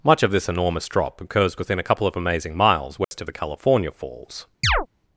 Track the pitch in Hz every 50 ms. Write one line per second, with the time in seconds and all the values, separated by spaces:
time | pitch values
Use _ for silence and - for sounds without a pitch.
0 | - 143 156 - - 101 98 95 - - 87 87 90 90 85 82 - - - 98
1 | 78 65 - - 95 - - 104 98 90 - - 90 - 98 90 85 - 117 -
2 | 107 95 - 90 87 87 85 82 - 80 78 87 104 110 92 78 67 67 76 -
3 | 95 - - - 85 - - - 87 76 73 - - 135 135 113 87 73 - _
4 | - 65 62 62 - _ - - - _ _ _ - - - 427 311 _ _ _
5 | _ _ _